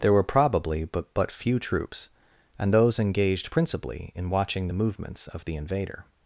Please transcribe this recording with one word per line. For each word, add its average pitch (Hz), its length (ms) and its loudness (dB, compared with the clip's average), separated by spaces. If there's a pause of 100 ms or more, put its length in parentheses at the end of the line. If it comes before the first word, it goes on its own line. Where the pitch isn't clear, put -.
There 104 120 6
were 101 100 6
probably 90 600 2
but - 300 -6
but - 180 0
few 123 280 -2
troops, - 500 -4 (480)
and 101 160 2
those 113 240 6
engaged 98 560 0
principally 85 640 -2
in 90 160 -4
watching 95 380 0
the 90 140 -2
movements - 480 -4
of - 160 -12
the 80 100 -6
"invader." 92 520 -6 (180)